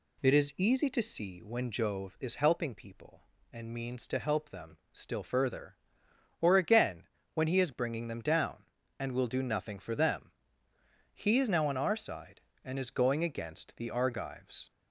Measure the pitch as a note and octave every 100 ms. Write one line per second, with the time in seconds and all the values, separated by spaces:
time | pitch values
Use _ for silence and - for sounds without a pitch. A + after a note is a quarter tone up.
0 | _ _ C3 D3 C#3+ - G3 C4 C#4 -
1 | - - G2+ F2 F#2 A#2+ B2+ A2+ A2 G2
2 | F#2+ - B2 - D3 E3+ D3 A2+ G#2 -
3 | - - _ _ _ A#2 A2+ A#2 A#2 B2
4 | - B2+ B2 D3+ - F#2 E2 E2 _ -
5 | - A2+ - B2+ C3 F2+ D#2 _ _ _
6 | _ _ _ _ E3+ F#3+ E3+ A3 B2 E2+
7 | - _ _ - D#3+ F#3 F3 - A#2 A2+
8 | A#2 A#2 D3 D#3+ A2 - _ _ _ _
9 | C3+ B2+ B2+ B2+ C3 G#2 - G2+ - A2+
10 | D#3 E2 C#2+ _ _ _ _ _ _ _
11 | _ - G3+ A#3+ B3+ E3+ D3+ C3+ D3+ A3
12 | - D#2+ E2+ - _ _ C3+ C3+ B2+ -
13 | B2+ D3 E3+ - E2 - - - A#2 A2
14 | B2+ A#2 D#2 D2 - - - _ _